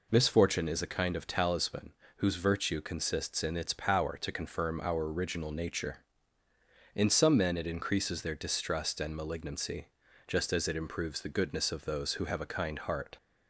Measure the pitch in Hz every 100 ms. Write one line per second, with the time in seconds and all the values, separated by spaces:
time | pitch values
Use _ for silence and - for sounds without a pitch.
0 | _ 113 - 117 95 - 82 78 87 -
1 | 90 85 - - 87 85 - 71 - _
2 | - _ 101 87 95 98 - 80 - 82
3 | - 80 - - 80 85 80 - - 95
4 | 73 71 - - 80 - 82 80 85 82
5 | 78 80 90 85 78 76 85 - 71 -
6 | _ _ _ _ _ _ _ _ - -
7 | 107 - 156 139 90 87 82 85 - 98
8 | - 85 80 76 - - - 80 76 -
9 | 78 78 78 82 76 - - 85 - _
10 | _ - - 90 - 87 85 80 80 -
11 | 82 73 80 98 85 78 - 78 - 76
12 | 71 - 82 80 76 - 80 76 - 76
13 | - - _ _